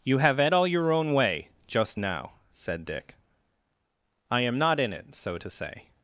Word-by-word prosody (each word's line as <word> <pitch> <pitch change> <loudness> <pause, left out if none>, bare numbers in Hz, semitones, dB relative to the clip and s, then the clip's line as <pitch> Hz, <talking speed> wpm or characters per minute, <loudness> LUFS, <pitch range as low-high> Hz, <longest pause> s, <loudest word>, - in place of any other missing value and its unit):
"You 135 0 +3
have 145 -1 +5
it 145 +4 +5
all 180 0 +6
your 170 -2 +2
own 160 -2 +2
way, 135 -1 +2 0.2
just 110 -1 -1
now," 95 -10 -4 0.2
said 85 -1 -7
Dick. - - -9 1.1
"I 120 +1 +3
am 125 +1 0
not 160 0 +3
in 120 -7 0
it, 80 - -15
so - - -7
to - - -11
say." - - -10
135 Hz, 190 wpm, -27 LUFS, 110-160 Hz, 1.1 s, all